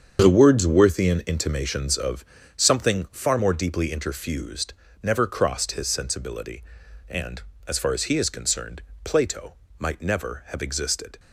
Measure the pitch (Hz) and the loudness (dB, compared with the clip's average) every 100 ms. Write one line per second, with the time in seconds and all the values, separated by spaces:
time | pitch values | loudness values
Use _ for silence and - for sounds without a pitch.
0 | - - 95 95 143 131 90 82 101 85 | -4 6 8 10 8 8 4 6 6 6
1 | 90 85 - 82 - 71 69 69 69 - | 2 2 -2 -2 -2 -2 -4 -4 -4 -2
2 | 65 62 - - - - - 131 117 98 | -4 -6 -14 -20 -20 0 2 4 2 -2
3 | 85 - 143 127 101 85 90 85 80 76 | -6 -4 -2 2 2 2 -2 -2 -4 -4
4 | 71 67 - 69 55 - - - - - | -6 -8 -6 -6 -8 -10 -10 -12 -20 -8
5 | 104 110 110 - 78 65 - - 67 - | -2 0 0 0 0 0 -6 -6 -4 -4
6 | 67 - 64 57 57 58 - - - - | -4 -8 -8 -10 -12 -14 -18 -20 -20 -20
7 | - 90 62 62 - - - 69 69 64 | -10 -8 -8 -12 -16 -16 -8 -2 -2 -2
8 | - 151 - - 58 - 58 - - - | -2 0 -2 -4 -4 -4 -6 -14 -16 -14
9 | - 160 113 - - - - - 80 76 | 0 0 0 -6 -12 -20 -20 -8 -6 -4
10 | 87 101 62 62 - - 67 69 71 - | -4 -4 -4 -10 -12 -8 -6 -4 -4 -6
11 | - - - | -8 -18 -20